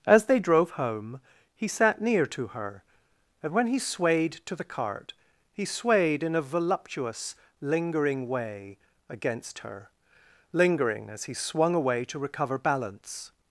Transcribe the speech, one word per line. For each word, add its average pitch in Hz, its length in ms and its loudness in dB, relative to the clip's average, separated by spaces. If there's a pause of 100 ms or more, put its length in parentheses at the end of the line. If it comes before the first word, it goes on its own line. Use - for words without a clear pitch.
As 220 180 8
they 262 140 6
drove 170 320 4
home, 113 480 -4 (360)
he 220 120 -4
sat 220 340 2
near 208 260 4
to 123 200 -6
her. 101 360 -8 (600)
And 156 100 -4
when 233 140 2
he 254 120 0
swayed 165 540 0 (120)
to 190 100 -6
the - 80 -10
cart, - 500 -6 (380)
he 202 140 -6
swayed 175 580 2
in 165 120 -2
a 165 60 2
voluptuous, 151 920 -4 (240)
lingering 147 680 0
way, 104 500 -6 (320)
against 120 500 -6
her, 101 300 -14 (640)
lingering 139 560 2
as 107 160 -12
he 131 80 -10
swung 160 420 0
away 127 300 2
to 151 140 -10
recover 135 380 -4
balance. 127 760 -4 (180)